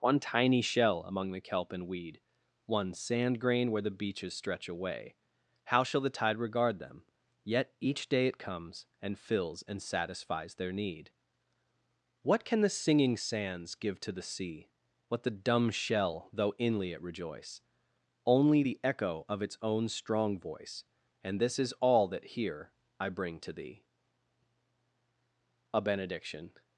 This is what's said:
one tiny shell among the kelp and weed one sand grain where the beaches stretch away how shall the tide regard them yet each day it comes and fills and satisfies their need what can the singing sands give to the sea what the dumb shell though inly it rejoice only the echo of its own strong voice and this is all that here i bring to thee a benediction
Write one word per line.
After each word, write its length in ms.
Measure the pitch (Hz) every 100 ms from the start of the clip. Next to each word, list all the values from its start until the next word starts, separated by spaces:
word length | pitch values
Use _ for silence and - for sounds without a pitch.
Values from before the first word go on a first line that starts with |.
one 180 | 120 139
tiny 440 | - 117 127 123
shell 400 | - 123 113 87
among 260 | 87 95 95
the 100 | 92
kelp 300 | - 92 87
and 160 | 92 90
weed 340 | 90 85 78 _ _ _ _
one 260 | - 107 92
sand 480 | 87 - 120 123 120
grain 300 | 123 123 123
where 140 | 107
the 80 | 104
beaches 420 | 95 104 95 92
stretch 340 | - - 87 -
away 460 | 87 92 62 55 _ _ _ _ _
how 180 | - 123
shall 180 | 127 147
the 80 | 135
tide 280 | - 110 110
regard 400 | 117 117 120 95
them 240 | 65 - _ _ _ _
yet 300 | 104 117 - _
each 300 | 127 143 -
day 160 | 131
it 140 | 127 -
comes 480 | - 87 82 - - _
and 200 | 101 101
fills 440 | - 107 85 87 -
and 120 | 101
satisfies 760 | - 90 85 92 - 80 80
their 160 | - 92
need 400 | 95 104 78 73 _ _ _ _ _ _ _ _ _ _ _
what 220 | 131 220
can 160 | - 220
the 80 | 208
singing 460 | - - 151 131
sands 600 | 117 - 110 98 87 85
give 240 | - 107 92
to 120 | -
the 120 | 90
sea 460 | - - 90 78 - _ _ _ _
what 140 | 120
the 100 | 127
dumb 380 | 101 120 120 117
shell 600 | - - 107 95 82 -
though 220 | 104 104 -
inly 360 | 120 107 92
it 80 | 82
rejoice 600 | 87 85 85 64 - - _ _ _ _ _ _
only 380 | - 127 147 151
the 180 | 135 -
echo 400 | 131 131 98 80 -
of 140 | 101
its 160 | 101 -
own 280 | 110 110 113
strong 500 | - - 110 107 95
voice 460 | 85 76 - - - _ _ _
and 160 | 98 98
this 180 | 123 -
is 140 | 127 -
all 260 | 127 120 95
that 300 | 92 - -
here 340 | 104 76 80 _ _ _
i 80 | 95
bring 320 | 92 90 80
to 120 | -
thee 300 | 80 71 - _ _ _ _ _ _ _ _ _ _ _ _ _ _ _ _ _ _ _
a 80 | 107
benediction 680 | 101 98 92 85 - 76 87 - _